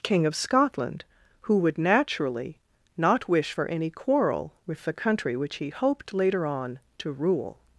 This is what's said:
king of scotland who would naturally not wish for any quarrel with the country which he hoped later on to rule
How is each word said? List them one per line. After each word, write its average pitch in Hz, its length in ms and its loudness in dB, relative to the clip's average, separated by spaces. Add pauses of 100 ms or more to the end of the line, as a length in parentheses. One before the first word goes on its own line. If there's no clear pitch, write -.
king 175 220 2
of 151 100 0
scotland 156 680 0 (380)
who 214 160 2
would 165 200 2
naturally 160 800 0 (400)
not 175 320 2
wish 165 240 2
for 156 160 -4
any 160 220 -4
quarrel 170 640 0 (120)
with 160 200 -8
the 160 80 -2
country 214 420 -2
which 143 220 -4
he 143 120 -6
hoped - 440 -2
later 190 320 2
on 131 340 -4 (180)
to 156 140 -6
rule 143 480 -2 (180)